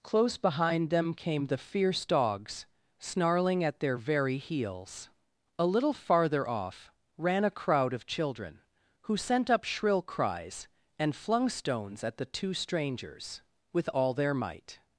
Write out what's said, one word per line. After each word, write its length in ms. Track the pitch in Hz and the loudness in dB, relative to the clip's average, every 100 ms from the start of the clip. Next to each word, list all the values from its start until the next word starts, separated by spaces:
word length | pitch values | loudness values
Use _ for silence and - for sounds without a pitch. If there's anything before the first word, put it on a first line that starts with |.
Close 320 | - 220 240 | 2 4 4
behind 540 | - 190 147 165 165 165 | 2 0 2 2 2 4
them 240 | 170 170 | 2 2
came 320 | 165 175 151 | -2 -2 -2
the 140 | 139 135 | 0 -2
fierce 460 | - 202 190 175 | -2 0 0 0
dogs, 600 | - 156 117 101 107 - - _ _ _ | 0 2 2 0 -8 -14 -16 _ _ _
snarling 640 | - 190 170 175 185 185 | -6 0 4 4 2 2
at 180 | 160 - | 0 0
their 160 | 143 123 | -2 0
very 400 | 113 147 135 135 | 0 2 2 -2
heels. 720 | - 156 104 92 95 - - _ _ _ _ - | -2 -2 -2 -4 -12 -16 -18 _ _ _ _ -2
A 80 | 175 | 2
little 280 | 208 294 | 2 0
farther 540 | - - 170 165 143 127 | -2 2 4 4 0 0
off, 420 | 113 92 - - _ _ - | -2 -4 -10 -20 _ _ -4
ran 260 | 170 190 | 0 2
a 80 | 208 | 0
crowd 400 | - - 147 127 | 0 2 4 4
of 140 | 123 - | -2 -6
children, 560 | - 151 117 90 92 _ _ _ _ | -4 -4 -4 -10 -12 _ _ _ _
who 140 | - 208 | -4 -4
sent 320 | - 247 247 | 0 0 4
up 160 | 226 - | 2 2
shrill 360 | - 208 196 | -2 2 2
cries, 680 | - - 117 87 85 - - _ _ - | 0 -2 -2 -2 -8 -14 -18 _ _ -2
and 180 | 151 135 | -2 -2
flung 340 | - 226 254 | 0 2 2
stones 540 | - - 120 101 104 | -2 -2 -2 -4 -6
at 140 | 113 - | -6 -6
the 80 | 127 | -8
two 280 | - 190 | -6 -4
strangers, 880 | 180 - 175 143 123 82 - - - _ _ _ | -4 -2 -2 -2 -4 -8 -14 -14 -16 _ _ _
with 160 | 175 - | -2 0
all 240 | 135 131 | 2 2
their 200 | 127 143 | 2 0
might. 460 | 139 101 - - - _ | 0 -2 -6 -16 -20 _